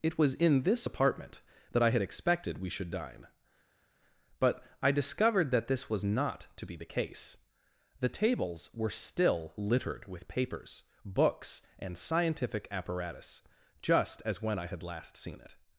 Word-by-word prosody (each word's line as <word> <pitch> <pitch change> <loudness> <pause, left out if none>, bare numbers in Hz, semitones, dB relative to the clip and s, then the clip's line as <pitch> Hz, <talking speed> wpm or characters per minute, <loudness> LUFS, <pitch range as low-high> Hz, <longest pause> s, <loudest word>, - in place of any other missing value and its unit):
It 160 0 0
was 145 -4 +5
in 150 -6 +5
this 230 - +3
apartment 135 +1 0 0.3
that 120 - +3
I 115 - +7
had 115 -2 +3
expected 175 - 0
we 95 0 -5
should 90 -2 -4
dine, - - -8 1.1
but - - +2 0.2
I 140 - +6
discovered 155 - +4
that 125 -3 +2
this 135 0 +1
was 105 -2 -1
not 115 +8 -1
to - - -7
be - - -9
the - - -11
case. - - -3 0.6
The 125 - +2
tables 120 - 0
were 110 -1 -1
still 105 - +2
littered 110 +1 -1
with 90 -2 -11
papers, 130 0 -4 0.2
books, 95 -2 +1 0.2
and 90 -3 -7
scientific 155 - 0
apparatus, 90 -3 -5 0.4
just - - +3
as - - -2
when 110 -2 -1
I 85 - -5
had 90 -1 -8
last 85 -2 -9
seen - - -7
it. - - -17
115 Hz, 160 wpm, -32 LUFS, 95-145 Hz, 1.1 s, I